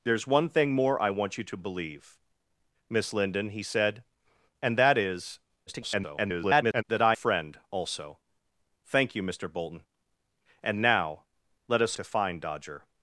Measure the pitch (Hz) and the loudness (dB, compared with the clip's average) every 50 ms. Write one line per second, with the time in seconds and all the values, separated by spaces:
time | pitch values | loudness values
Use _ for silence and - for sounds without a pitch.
0 | _ 120 117 110 - 131 135 147 165 160 - 160 147 143 135 135 131 135 139 - | _ 2 0 0 2 2 4 4 4 4 2 2 4 4 4 2 4 2 2 2
1 | 107 101 98 101 101 98 - - 110 - - 95 87 101 92 90 85 78 73 73 | 2 0 2 0 -2 -2 -4 -8 -8 -8 -10 -8 -6 -6 -4 -4 -6 -6 -8 -14
2 | - - - _ _ _ _ _ _ _ _ _ _ _ _ _ _ _ 113 110 | -18 -20 -20 _ _ _ _ _ _ _ _ _ _ _ _ _ _ _ -2 -2
3 | 101 - - 104 101 95 90 98 104 104 101 110 98 - - 113 104 104 107 120 | -2 0 0 0 0 0 0 -4 -4 -4 -6 -8 -10 -4 0 2 2 2 0 -4
4 | - _ _ _ _ _ _ _ _ _ _ _ - 123 117 120 127 139 143 120 | -20 _ _ _ _ _ _ _ _ _ _ _ -2 0 4 6 6 6 6 6
5 | 101 95 90 87 - - - - _ _ _ _ _ - - - 120 - 110 101 | 2 0 -2 -4 -8 -12 -16 -18 _ _ _ _ _ -14 -14 -12 -8 -4 -4 -4
6 | 98 76 71 - 107 101 107 107 104 98 143 147 127 113 - 120 107 - 117 104 | -4 -4 -4 -4 -2 -2 -2 -2 2 4 4 4 4 2 0 0 -2 -2 0 4
7 | 117 113 113 - - 120 101 85 78 76 76 - _ _ - 95 85 - - - | 4 4 4 2 2 0 0 0 -2 -6 -14 -20 _ _ -6 -6 -6 -6 -8 -10
8 | 76 73 71 _ _ _ _ _ _ _ _ _ _ _ _ _ _ - - 135 | -10 -14 -18 _ _ _ _ _ _ _ _ _ _ _ _ _ _ -2 0 0
9 | 135 117 - 110 92 92 87 - - 85 76 87 85 78 82 82 _ _ _ _ | 0 0 -2 -4 -4 -4 -6 -6 -8 -8 -6 -6 -6 -6 -10 -14 _ _ _ _
10 | _ _ _ _ _ _ _ _ _ _ _ _ - 107 104 104 113 120 117 101 | _ _ _ _ _ _ _ _ _ _ _ _ -4 -4 -2 2 2 2 2 2
11 | 85 78 76 - _ _ _ _ _ _ _ _ _ - 117 113 117 110 - - | 0 -4 -8 -12 _ _ _ _ _ _ _ _ _ -2 2 2 2 0 -2 -8
12 | 92 - - 110 101 92 87 82 78 80 76 73 - - 73 73 _ _ _ _ | -10 -4 -2 -2 -2 -2 -4 -6 -8 -8 -8 -10 -12 -14 -16 -18 _ _ _ _